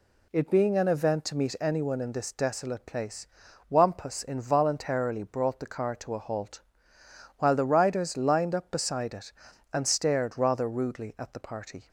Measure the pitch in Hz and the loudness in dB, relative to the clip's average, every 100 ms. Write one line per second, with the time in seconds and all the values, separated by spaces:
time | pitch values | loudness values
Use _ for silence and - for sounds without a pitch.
0 | _ _ _ 165 151 190 208 196 185 160 | _ _ _ -2 4 4 4 4 2 4
1 | 156 156 - 143 135 - 156 156 143 131 | 2 2 -2 -2 -2 0 -2 0 -2 -2
2 | 120 120 - - 135 - 131 120 - 123 | -4 -6 -8 -2 -2 -2 -8 -8 -6 -6
3 | 107 - - _ - - _ 147 185 175 | -6 -10 -18 _ -20 -20 _ 6 6 4
4 | - - - 135 120 143 151 147 - 127 | -10 -10 -6 -6 2 4 4 0 -2 0
5 | 123 113 101 131 131 127 123 - 123 117 | 0 -2 -6 -2 -2 -2 -12 -6 -6 -6
6 | - 107 - 110 101 - _ _ _ _ | -8 -8 -4 -6 -6 -14 _ _ _ _
7 | - - - _ 143 135 131 156 185 190 | -20 -20 -20 _ 2 2 4 4 4 2
8 | 175 - 135 151 175 180 - 165 - 131 | -4 -2 2 2 2 -4 -4 -6 -4 -4
9 | 120 104 - _ - - _ 147 135 - | -6 -8 -16 _ -20 -20 _ -4 0 2
10 | 156 139 120 127 127 123 120 117 127 123 | 2 2 0 0 2 2 -2 -2 -4 -4
11 | 110 - 120 - - 110 104 95 _ | -12 -10 -12 -12 -12 -12 -12 -18 _